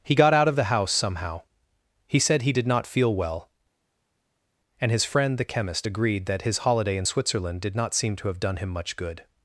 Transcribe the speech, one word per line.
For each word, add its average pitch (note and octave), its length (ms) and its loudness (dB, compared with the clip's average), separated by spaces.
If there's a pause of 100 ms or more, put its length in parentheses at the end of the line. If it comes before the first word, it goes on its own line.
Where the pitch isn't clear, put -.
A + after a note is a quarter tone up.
He D3+ 120 2
got D3+ 180 8
out D3+ 140 6
of D3 80 0
the C3+ 100 2
house G2+ 260 0
somehow. F2 500 -4 (640)
He D3 120 2
said D3+ 220 2
he C3 120 0
did A#2+ 140 0
not B2 200 0
feel A#2+ 280 2
well, E2+ 360 -4 (1300)
and A#2 120 2
his A2+ 120 2
friend, C#3 340 0
the B2+ 60 -2
chemist, G2+ 440 -4
agreed G#2 400 0
that G2 160 -2
his G#2+ 160 -2
holiday A2 380 2
in F#2 100 -2
Switzerland F2+ 560 -2
did G2+ 160 -4
not A2+ 180 -2
seem G#2+ 220 -2
to - 120 -6
have F#2 120 -6
done G2 160 -2
him G2 120 -6
much F2 280 -6
good. E2+ 280 -8 (200)